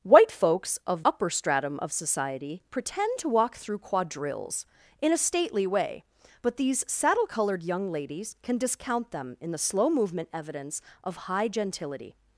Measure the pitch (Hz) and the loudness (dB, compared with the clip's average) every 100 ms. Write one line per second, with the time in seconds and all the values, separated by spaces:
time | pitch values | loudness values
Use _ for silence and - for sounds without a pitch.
0 | 190 285 440 - 180 165 - - - 175 | 10 10 10 4 2 2 0 -6 -4 0
1 | 208 - 208 - - 139 143 143 156 - | 0 2 -2 -2 0 0 0 -6 -6 -6
2 | 156 - 135 135 143 147 _ 269 - - | -4 -2 -2 -6 -8 -10 _ -6 -6 -2
3 | 427 508 320 226 226 - - 208 - 190 | -2 -2 2 2 2 -2 -8 -8 -2 -2
4 | 175 147 143 110 98 - - _ _ _ | -2 -6 -6 -6 -6 -8 -10 _ _ _
5 | 311 330 - 349 349 202 190 190 160 - | 2 2 2 0 0 0 0 0 0 -6
6 | _ _ - _ 240 247 269 262 - - | _ _ -20 _ -4 0 0 0 -2 0
7 | 285 403 453 220 208 185 165 180 196 160 | 2 2 0 0 0 0 -2 -2 -2 -4
8 | 135 151 220 - - 247 247 - - 240 | -4 -8 -10 -10 -4 -2 0 -2 -2 -2
9 | 233 151 127 - 165 156 - 196 269 302 | -2 -8 -8 -8 -6 -4 0 2 2 4
10 | 202 165 165 160 151 147 139 - - - | 0 -2 -6 -8 -8 -10 -8 -10 -14 -10
11 | - 175 - 185 220 214 202 - 147 135 | -10 -10 -4 -2 0 0 -4 -4 -8 -8
12 | 104 _ _ | -12 _ _